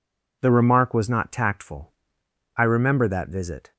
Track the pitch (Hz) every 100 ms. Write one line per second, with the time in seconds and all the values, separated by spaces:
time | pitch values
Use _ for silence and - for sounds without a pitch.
0 | _ _ _ _ 127 120 120 123 127 120
1 | 107 117 - - 110 95 - 73 - _
2 | _ _ _ _ _ - 117 117 131 139
3 | 113 95 71 95 87 69 _